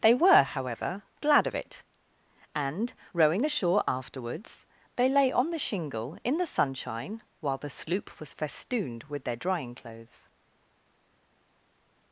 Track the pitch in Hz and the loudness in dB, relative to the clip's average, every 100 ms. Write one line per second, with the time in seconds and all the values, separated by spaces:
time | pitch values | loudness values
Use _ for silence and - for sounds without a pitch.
0 | 247 254 349 156 135 - 127 117 135 196 | 6 6 8 6 6 -2 -4 -4 -4 -4
1 | _ _ 285 277 143 87 - - _ _ | _ _ 4 4 4 -4 -8 -16 _ _
2 | _ _ _ _ - 156 139 156 240 - | _ _ _ _ -8 -4 -4 -2 -6 -6
3 | - 170 156 185 294 - 180 190 - 131 | -8 2 4 4 0 0 2 2 2 -2
4 | 131 131 117 151 - - - _ _ - | -6 -8 -6 -6 -10 -16 -18 _ _ 0
5 | 262 277 269 - 311 330 - 190 156 117 | 2 4 4 2 0 -2 -4 -4 -2 -4
6 | 120 180 233 320 349 - 139 131 - 113 | -6 -6 -2 0 0 2 0 0 -6 -6
7 | 143 226 _ _ 147 135 143 - - 185 | -6 -8 _ _ -4 -2 -4 -6 -2 -4
8 | - - 151 - 151 - - 247 143 117 | -4 -12 -12 -6 -6 -6 -4 -2 -2 -6
9 | 127 143 131 120 185 180 127 120 117 113 | -6 -4 -4 -4 -2 -2 -4 -10 -12 -12
10 | 113 - - _ _ _ _ _ _ _ | -14 -18 -20 _ _ _ _ _ _ _
11 | _ _ _ _ _ _ _ _ _ _ | _ _ _ _ _ _ _ _ _ _
12 | _ | _